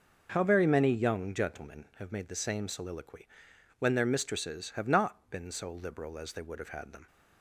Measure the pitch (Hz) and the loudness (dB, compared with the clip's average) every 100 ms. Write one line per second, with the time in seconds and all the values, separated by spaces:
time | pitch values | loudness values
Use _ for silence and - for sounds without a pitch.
0 | _ _ - 175 185 202 170 143 135 117 | _ _ -4 0 6 6 8 8 6 6
1 | 120 104 92 95 90 - 71 76 - - | 2 2 -2 0 -2 -2 -14 -14 -18 -14
2 | 92 104 90 90 - 107 101 - 90 82 | -8 -8 -6 -6 -2 -2 -4 -6 -8 -8
3 | - - - - - - _ _ 127 123 | -12 -20 -20 -20 -20 -20 _ _ 2 4
4 | 120 135 - 104 85 80 - - 110 170 | 2 2 -2 -6 -6 -8 -8 -6 2 2
5 | 214 - _ 92 87 - 90 85 90 78 | 2 -6 _ -10 -8 -8 -10 -8 -10 -10
6 | 78 80 80 - 80 80 78 78 73 - | -10 -10 -10 -10 -10 -10 -10 -10 -12 -16
7 | - _ _ _ | -20 _ _ _